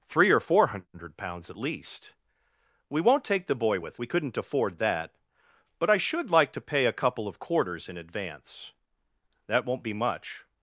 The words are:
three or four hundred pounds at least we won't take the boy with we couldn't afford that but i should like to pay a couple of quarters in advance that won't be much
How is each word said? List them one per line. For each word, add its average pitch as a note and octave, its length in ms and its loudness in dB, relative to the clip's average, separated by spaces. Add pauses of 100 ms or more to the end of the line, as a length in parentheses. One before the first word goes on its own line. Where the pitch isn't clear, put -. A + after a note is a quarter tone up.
three F3+ 280 4
or C#3 100 6
four F3+ 280 4
hundred E2+ 480 -10
pounds F2 340 -8
at - 80 -12
least A#2+ 560 -8 (760)
we D3 120 -2
won't B3+ 220 4
take F#3+ 240 -2
the C3+ 80 2
boy A2 240 2
with D#2+ 220 -8
we A#2+ 100 -6
couldn't D3+ 300 -2
afford G#2+ 420 -2
that F2 340 -2 (680)
but E3+ 100 0
i G#3 80 6
should C#4+ 340 -4
like D#3 220 6
to C3+ 80 -6
pay C#3 240 -2
a A2+ 80 2
couple A#2 360 -2
of F#2 100 -12
quarters A2+ 500 -4
in F2+ 80 -10
advance E2+ 760 -12 (760)
that A2+ 180 0
won't B2 180 -4
be A2+ 100 -6
much G#2 520 -4 (180)